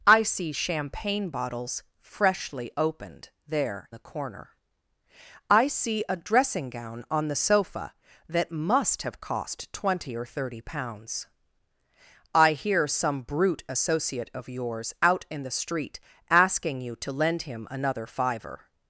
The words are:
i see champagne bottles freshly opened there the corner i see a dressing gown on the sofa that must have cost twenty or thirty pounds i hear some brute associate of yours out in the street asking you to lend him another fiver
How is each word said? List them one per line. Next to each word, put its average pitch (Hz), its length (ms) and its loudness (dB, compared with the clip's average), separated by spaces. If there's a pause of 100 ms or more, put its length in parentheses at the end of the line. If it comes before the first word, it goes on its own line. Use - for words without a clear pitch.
i 220 160 8
see 175 280 -2
champagne 175 760 -2
bottles 123 540 -4 (160)
freshly 147 760 0
opened 107 540 -4 (160)
there 135 440 -2
the 117 80 -14
corner 127 520 -10 (1000)
i 226 160 8
see 220 420 -2
a 190 80 0
dressing 180 540 2
gown 117 400 -8
on 156 180 2
the 147 80 0
sofa 185 580 2 (340)
that 170 240 0
must 185 500 2
have - 180 -6
cost - 520 -6
twenty 180 440 -2
or 117 80 -6
thirty 120 380 -6
pounds 113 680 -8 (1040)
i 160 180 8
hear 180 340 2
some 143 360 -2
brute 165 460 0
associate 160 680 -2
of 127 140 -8
yours 120 540 -6
out 180 280 4
in 143 120 -6
the 131 80 -6
street - 480 -4 (300)
asking 170 520 4
you 120 160 -6
to - 160 -6
lend 160 300 0
him 117 280 -8
another 135 360 -2
fiver 117 640 -4 (180)